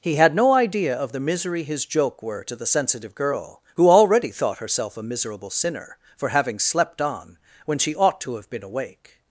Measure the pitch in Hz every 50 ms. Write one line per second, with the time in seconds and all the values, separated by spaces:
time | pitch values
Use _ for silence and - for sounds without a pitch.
0 | _ 175 151 143 165 160 143 190 240 269 262 262 240 202 185 208 185 139 123 127
1 | 143 120 123 131 135 151 175 175 175 185 175 170 156 139 156 139 - _ - 156
2 | 143 127 - - - 113 104 98 - - 120 110 117 - - 151 139 - - 117
3 | 107 104 - - 139 143 139 107 82 - - _ _ _ _ - 175 175 175 202
4 | 214 185 202 240 - 117 98 - 143 107 95 - 113 - - - 113 104 - 113
5 | 107 113 123 117 - 113 107 98 101 95 - - - 175 160 101 - - - _
6 | _ _ _ _ 139 120 113 143 131 127 107 101 - - - 165 165 - _ -
7 | 147 147 127 92 - 90 90 _ _ _ _ _ - - 151 139 - 156 151 175
8 | 196 190 - - - 131 120 107 101 _ - 113 101 95 104 131 131 - - _
9 | _ - _ _ _ _